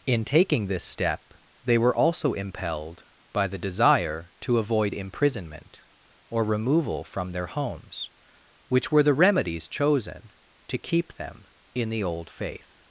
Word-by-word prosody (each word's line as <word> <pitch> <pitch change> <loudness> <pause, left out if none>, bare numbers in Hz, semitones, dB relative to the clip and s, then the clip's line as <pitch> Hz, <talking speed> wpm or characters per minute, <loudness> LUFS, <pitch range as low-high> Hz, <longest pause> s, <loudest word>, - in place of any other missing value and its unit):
In 115 -4 +2
taking 150 - +4
this 95 -3 -2
step - - -1 0.3
they 120 -1 +4
were 120 +2 +4
also 165 -5 +2
impelled 85 -4 -6 0.3
by 100 -1 +2
the 95 0 -7
desire 90 -2 +2
to 120 -3 +2
avoid 110 -2 +1
imprisonment 95 - -3 0.5
or 115 -1 0
removal 120 +9 +1
from 90 -1 -6
their 90 0 -4
homes, 145 +2 -6 0.6
which 130 0 +2
were 150 -1 +7
the 145 -1 +5
remedies 130 - +3
chosen 145 - -1 0.3
to - - -2
keep 170 0 -2
them - - -11 0.3
in 120 -3 -2
the 110 -2 -2
old 85 -3 -4
faith. - - -10
110 Hz, 145 wpm, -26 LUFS, 90-140 Hz, 0.6 s, were